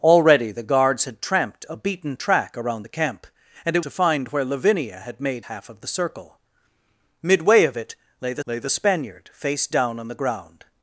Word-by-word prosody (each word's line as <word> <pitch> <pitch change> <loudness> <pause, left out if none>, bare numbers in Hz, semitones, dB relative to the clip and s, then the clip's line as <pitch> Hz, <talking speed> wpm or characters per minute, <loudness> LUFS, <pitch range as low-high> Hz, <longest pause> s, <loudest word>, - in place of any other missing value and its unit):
Already 160 -8 +7
the 120 +3 -9
guards 135 +1 +3
had 130 -5 -12
tramped 190 -1 -1
a 160 - -9
beaten 175 -9 -5
track - - +1
around 120 -2 -4
the 110 - -15
camp 155 - -3 0.4
and 165 0 -1
it 175 - +4
to 145 - -8
find 155 -8 +1
where 145 +1 -1
Lavinia 140 - 0
had 120 +6 -12
made 135 -4 -4
half - - -12
of - - -18
the - - -17
circle. - - -5 0.8
Midway 190 +5 +6
of 125 - -1
it 115 - -8 0.3
lay 125 0 -3
the 145 +2 -6
lay 120 0 -4
the 135 +2 -3
Spaniard, 140 - 0
face 145 0 -1
down 115 -2 -1
on 115 - -10
the 120 - -8
ground. 110 - -6
135 Hz, 200 wpm, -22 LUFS, 120-160 Hz, 0.8 s, Already